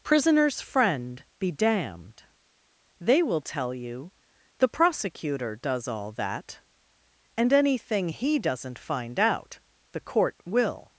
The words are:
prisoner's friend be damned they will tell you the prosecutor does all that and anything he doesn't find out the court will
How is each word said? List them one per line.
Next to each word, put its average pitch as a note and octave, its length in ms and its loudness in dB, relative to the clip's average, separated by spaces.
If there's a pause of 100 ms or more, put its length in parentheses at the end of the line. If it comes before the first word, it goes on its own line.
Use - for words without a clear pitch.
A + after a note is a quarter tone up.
prisoner's D4+ 580 4
friend C3 600 -2 (140)
be F#3 140 -2
damned C3+ 720 -2 (760)
they A#3+ 220 4
will G3+ 200 0
tell B2+ 320 -4
you B2 380 -10 (460)
the B3+ 100 4
prosecutor D3 880 -2
does B2+ 320 -4
all G#2+ 240 -4
that G#2+ 480 -6 (800)
and A#3+ 160 4
anything C4 560 2
he C#4 320 -2
doesn't C3 400 -4
find B2 400 -4
out - 400 0 (320)
the E3 80 -6
court - 360 0 (100)
will F#3+ 420 -2 (100)